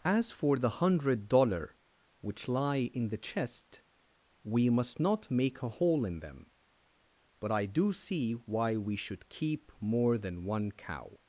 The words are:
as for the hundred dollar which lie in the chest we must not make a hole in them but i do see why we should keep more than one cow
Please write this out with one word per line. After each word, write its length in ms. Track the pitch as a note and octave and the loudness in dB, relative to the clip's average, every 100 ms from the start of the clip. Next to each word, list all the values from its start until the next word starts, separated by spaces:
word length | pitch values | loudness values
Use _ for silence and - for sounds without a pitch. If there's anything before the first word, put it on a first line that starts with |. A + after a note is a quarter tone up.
as 280 | E3+ G#3+ A3+ | 2 0 0
for 260 | - D3 C3+ | 0 2 4
the 240 | B2 - | 2 2
hundred 460 | F3+ F3+ C#3 A#2+ G2+ | 2 4 2 0 4
dollar 480 | C3 B2+ F2 - _ _ _ _ _ | 6 6 2 -6 _ _ _ _ _
which 260 | G#2 - - | -8 -6 -2
lie 420 | B2+ C#3+ C#3 B2 | 0 0 0 -2
in 160 | B2+ A2+ | -2 -4
the 80 | G#2 | -4
chest 640 | - G#3 B2 - - - _ _ _ _ _ _ | -6 -4 -4 -6 -14 -20 _ _ _ _ _ _
we 260 | G#2+ A#2+ A#2+ | 0 2 4
must 280 | A#2+ B2 - | 4 0 0
not 320 | E3+ G#3+ - | 0 0 -2
make 320 | B2 C3 C3 | 0 0 -2
a 60 | B2 | -8
hole 380 | - F3 D#3 G#2 | 0 2 2 0
in 160 | E2+ | -4
them 300 | D#2 C2+ - _ _ _ _ _ _ _ _ _ | -10 -14 -20 _ _ _ _ _ _ _ _ _
but 100 | G#2 | -2
i 140 | G#2+ G2+ | 0 0
do 260 | A2 G3+ | 0 0
see 400 | F#3+ - F3 A#2 | 0 -4 -2 0
why 460 | A#2 A2 A2 A2+ A2 | -2 -4 0 0 0
we 180 | G#2 G#2 | -2 -4
should 320 | - F#2+ - | -6 -10 -12
keep 460 | - D#3 D3+ - - | -4 -4 -4 -8 -6
more 360 | G#2+ A#2 A#2+ A#2 | 0 2 2 2
than 280 | G2+ F2 F#2 | -2 -6 -4
one 260 | G#2+ G#2 | -2 -2
cow 460 | - - D2+ A1 - | -6 -10 -10 -10 -18